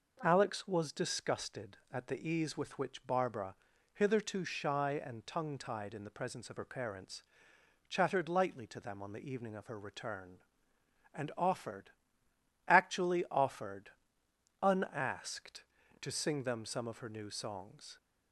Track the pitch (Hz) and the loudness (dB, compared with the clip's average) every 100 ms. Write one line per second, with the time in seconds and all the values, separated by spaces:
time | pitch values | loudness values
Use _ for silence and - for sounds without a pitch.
0 | _ - 165 180 202 - - 175 151 - | _ 0 6 8 6 2 -2 0 0 -2
1 | 175 - - 127 - 117 101 98 _ 127 | -2 -2 -2 -2 -4 -10 -12 -16 _ -8
2 | - 127 160 165 156 - 131 - 131 - | -4 -4 0 0 0 -2 -6 -4 -6 -6
3 | 127 127 123 113 95 - _ _ _ - | 0 2 2 -2 -6 -10 _ _ _ 2
4 | 208 214 - 196 175 - 160 143 143 143 | 4 4 2 -4 -2 -2 0 2 2 0
5 | - 113 - 170 156 139 - 113 101 104 | -4 -10 -6 -4 -4 -6 -6 -6 -6 -8
6 | 104 - 127 123 104 110 101 - 120 98 | -10 -6 -6 -6 -10 -10 -8 -4 -4 -6
7 | 95 - _ _ - - _ _ _ - | -10 -14 _ _ -20 -20 _ _ _ 2
8 | 170 190 156 180 185 131 110 113 120 101 | 4 4 2 2 2 0 -12 -10 -8 -8
9 | 101 104 160 131 113 107 - 110 101 - | -8 -8 -8 -8 -6 -10 -10 -10 -10 -8
10 | 123 98 92 90 _ _ _ _ _ _ | -6 -6 -8 -18 _ _ _ _ _ _
11 | _ - 139 - 175 185 - 98 - _ | _ -6 -4 2 2 2 -4 -10 -14 _
12 | _ _ _ _ _ _ - 175 190 - | _ _ _ _ _ _ 10 10 10 -2
13 | 180 175 - 143 135 - 104 98 - - | 0 0 2 2 2 0 -8 -8 -14 -20
14 | _ _ _ _ _ _ 196 190 - 156 | _ _ _ _ _ _ 4 4 0 -2
15 | 127 95 - - - - _ _ _ - | -4 -4 -8 -10 -12 -20 _ _ _ -12
16 | 139 - 170 147 127 117 107 131 113 110 | -8 -2 0 0 -2 -4 -4 -4 -4 -6
17 | 120 107 104 - 117 101 101 143 - - | -10 -8 -8 -8 -6 -8 -12 -18 -18 -20
18 | _ _ _ | _ _ _